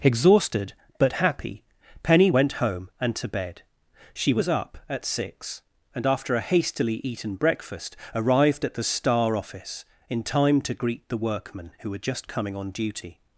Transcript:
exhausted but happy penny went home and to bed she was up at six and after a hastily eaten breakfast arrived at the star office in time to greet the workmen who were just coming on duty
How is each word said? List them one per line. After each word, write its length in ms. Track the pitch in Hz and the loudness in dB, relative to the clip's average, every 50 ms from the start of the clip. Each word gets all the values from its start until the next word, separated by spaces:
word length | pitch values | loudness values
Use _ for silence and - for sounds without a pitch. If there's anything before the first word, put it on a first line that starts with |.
exhausted 720 | - 139 120 113 131 180 202 208 - - - 104 98 92 - _ _ _ _ | 4 4 2 6 6 6 6 6 4 0 -4 -4 -6 -6 -12 _ _ _ _
but 160 | _ 139 127 - | _ 0 0 2
happy 500 | - 175 170 - - - 107 101 - _ _ _ _ _ - - - - | 0 -2 -2 -2 -2 -8 -10 -10 -12 _ _ _ _ _ -20 -20 -8 2
penny 280 | - 165 170 190 196 | 4 6 6 8 6
went 240 | 139 127 143 135 | 6 4 4 2
home 360 | - - 131 110 92 87 92 - _ _ | 0 0 -2 -2 -2 -4 -10 -12 _ _
and 140 | 127 120 110 | -4 -2 -2
to 100 | - - | -4 -6
bed 360 | 104 - 101 92 90 85 - _ _ _ _ _ _ _ _ - - | -4 -4 -4 -6 -6 -10 -16 _ _ _ _ _ _ _ _ -20 -20
she 200 | _ - - 143 | _ -2 0 0
was 140 | 127 226 175 | 2 2 2
up 300 | 175 165 113 - - - - - - | 0 0 -2 -4 -6 -14 -20 -10 -10
at 160 | 143 127 - | -10 -8 -6
six 560 | - - - 101 98 _ _ - - - - _ _ _ _ _ _ _ | -6 -6 -6 -6 -8 _ _ -14 -14 -14 -14 _ _ _ _ _ _ _
and 120 | 127 113 | -2 0
after 280 | 135 135 131 - - 127 | 0 0 0 0 -2 -2
a 60 | 117 | -2
hastily 600 | 107 - 185 175 - - - - 123 113 110 110 | 0 2 0 2 2 0 -2 -2 -2 -2 -2 -4
eaten 320 | - 131 117 - - 110 98 | -4 -8 -8 -6 -6 -8 -4
breakfast 640 | 92 - 160 160 - - - 104 104 - - - - - - - | 0 0 0 0 0 -8 -12 -12 -12 -12 -14 -16 -16 -20 -6 -4
arrived 500 | 113 110 123 127 131 147 151 143 - - | 0 2 4 4 6 6 4 4 2 -4
at 100 | 127 - | -4 -4
the 80 | - | -4
star 520 | 113 - - - - 135 120 120 117 113 110 | -4 -4 -4 -2 0 2 2 2 2 2 0
office 500 | 104 - - - 92 - - - - - _ _ _ _ _ | -2 -4 -6 -16 -14 -14 -14 -14 -14 -16 _ _ _ _ _
in 140 | 123 117 | -6 -4
time 380 | 113 - - 143 143 143 143 139 | -4 0 2 2 4 6 4 4
to 120 | 139 - 120 | 2 -2 -6
greet 340 | - - 120 120 - _ _ | -2 -2 -2 -2 -4 _ _
the 80 | 127 | -4
workmen 540 | 107 113 113 107 98 - - - 95 85 85 _ _ | -2 -2 -2 -2 -4 -6 -10 -14 -12 -14 -14 _ _
who 100 | - 107 | -6 -6
were 80 | 101 98 | -6 -4
just 280 | - 131 127 - - - | -4 -6 -6 -6 -10 -8
coming 260 | - 117 107 101 98 | -6 -4 -4 -4 -6
on 160 | 98 98 98 | -6 -6 -6
duty 480 | 92 - 110 107 101 - - 90 82 _ _ _ _ | -4 -4 -4 -4 -4 -8 -12 -12 -16 _ _ _ _